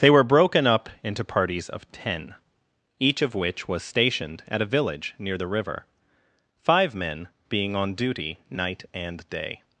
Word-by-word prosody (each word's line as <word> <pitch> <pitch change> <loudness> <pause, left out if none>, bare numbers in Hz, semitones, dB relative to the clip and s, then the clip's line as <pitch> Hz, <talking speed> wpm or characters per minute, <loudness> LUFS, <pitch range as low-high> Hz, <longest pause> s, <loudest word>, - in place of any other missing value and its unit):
They 140 - +11
were 145 -1 +10
broken 150 +4 +6
up 115 -2 +4
into 105 -1 -4
parties 90 -2 -1
of - - -11
ten, - - -6 0.7
each 135 +2 +4
of 140 -7 +1
which 90 -2 -2
was 90 -1 -3
stationed 115 -10 +1
at 110 0 -1
a 110 +1 -3
village 135 - 0
near 95 -2 -4
the 90 - -4
river, 105 +3 -4 0.7
five 175 - +4
men 85 -2 -5 0.2
being 100 -2 -1
on 100 0 -1
duty 95 -8 -3
night 90 +1 -4
and 85 -3 -7
day. - - -6
100 Hz, 165 wpm, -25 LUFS, 90-130 Hz, 0.7 s, They